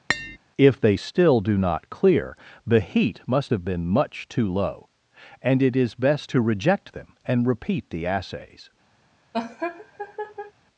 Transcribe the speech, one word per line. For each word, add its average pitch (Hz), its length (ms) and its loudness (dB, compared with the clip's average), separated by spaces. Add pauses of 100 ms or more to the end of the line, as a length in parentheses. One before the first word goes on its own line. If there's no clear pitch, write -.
(560)
If 135 220 6
they 104 160 4
still 135 480 2
do 104 160 2
not 87 320 -2
clear, 95 480 0 (280)
the 113 160 4
heat 135 440 -2
must 131 280 -2
have 101 120 0
been 87 240 -4
much 107 400 -2
too 110 240 -2
low, 87 380 -4 (520)
and 131 220 0
it 131 140 2
is 123 180 0
best 139 360 -2
to 139 100 2
reject 113 540 0
them - 140 -16 (160)
and 120 220 0
repeat 127 440 -4
the 82 160 -6
assays. - 640 -8 (2000)